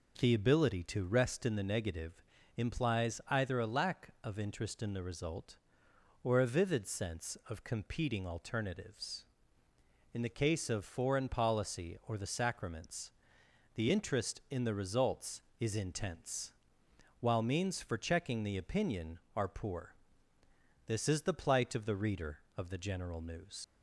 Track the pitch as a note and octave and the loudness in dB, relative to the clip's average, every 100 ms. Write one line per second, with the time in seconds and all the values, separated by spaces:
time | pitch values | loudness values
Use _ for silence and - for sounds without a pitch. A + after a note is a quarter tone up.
0 | _ - B2 A#2 G2+ D#3 D#3 F#2 E2+ G#2+ | _ 2 4 6 6 6 4 0 -4 -2
1 | F2+ A#2+ B2 - A#2+ G#2+ G2 A2 G#2 E2 | 2 4 2 0 -2 0 0 0 0 -4
2 | D#2+ - _ - - - A#2+ - B2 A#2 | -8 -10 _ -20 -12 -2 -2 2 2 4
3 | A#2 - - C#3 C3 B2+ A2+ B2+ F3+ - | 2 -2 0 2 4 2 0 0 0 -2
4 | - - A#2+ G#2 G#2 - A2 - G#2+ F#2+ | -14 -10 -8 -4 -4 -4 -6 -4 -4 -4
5 | F2+ F2 E2+ E2 - - _ _ _ _ | -6 -6 -6 -6 -10 -20 _ _ _ _
6 | _ - B2+ B2 B2+ C#3 G3 C#3+ G2 - | _ -8 2 4 4 2 2 0 -2 -4
7 | F#2 E2 - - - G#2 - A2+ - - | -4 -6 -10 -12 -10 -10 -4 -4 -4 -2
8 | D#3 G#2+ F#2 E2+ - A#2 G2+ F2 F2+ - | 0 0 -2 -6 -4 -4 -4 -6 -12 -12
9 | - - - _ _ _ _ _ _ _ | -10 -10 -12 _ _ _ _ _ _ _
10 | _ A#2 A#2+ - C#3+ D#3+ - A2 - - | _ -4 -4 2 2 2 0 -2 -2 -2
11 | B2+ C3+ C3 - A2+ A2 G2+ - E2+ - | 2 2 0 2 2 2 0 -6 -8 -10
12 | - A2 G2 - A#2+ - F#2 D#2+ F2 - | -8 -6 -4 0 0 0 -6 -8 -10 -12
13 | - _ _ - _ _ _ - A#2 G3+ | -14 _ _ -20 _ _ _ 0 2 2
14 | - C3 - - _ C3 A#2+ G2+ F#2+ A2+ | 2 0 0 -8 _ -2 0 0 0 2
15 | B2 - - - _ _ A#2 G#2+ F#2 - | 2 2 -6 -12 _ _ -2 -2 -4 -4
16 | G2+ E2 - - - _ _ _ _ - | -6 -6 -10 -10 -10 _ _ _ _ -20
17 | - _ A#2 A#2 A2+ D3+ F#3+ - - A2+ | -20 _ 2 4 4 2 2 -2 -4 -4
18 | - E3+ - A2+ G#2 G2 - G3 G#3 F#2+ | 2 0 2 -2 0 -2 -2 0 0 -2
19 | D#2+ E2+ _ A2 G2 - G#2+ F2 - - | -4 -10 _ -2 -2 -2 -4 -4 -8 -20
20 | _ _ _ _ _ _ _ _ - A2+ | _ _ _ _ _ _ _ _ -2 0
21 | - D3+ - E3+ - C3 A#2+ A#2 G#2+ G2 | 2 2 2 0 4 4 4 0 0 2
22 | G#2+ F#2 D#2 D2 - - F2 F#2 F#2+ F#2 | 2 0 -4 -8 -12 -10 -8 -6 -4 -2
23 | F2 E2 E2 E2 F#2+ - - _ | -4 -6 -6 -10 -12 -14 -14 _